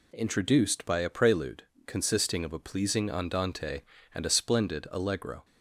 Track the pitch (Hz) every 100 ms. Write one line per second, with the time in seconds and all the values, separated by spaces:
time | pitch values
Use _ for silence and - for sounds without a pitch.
0 | _ - 110 - 92 139 101 - - 85
1 | 87 - 117 95 67 - _ _ - 101
2 | - 107 - 92 80 80 - 95 98 113
3 | 104 90 87 92 92 - 78 71 _ -
4 | - - 82 - - 117 98 78 - 92
5 | 98 98 - 60 _ _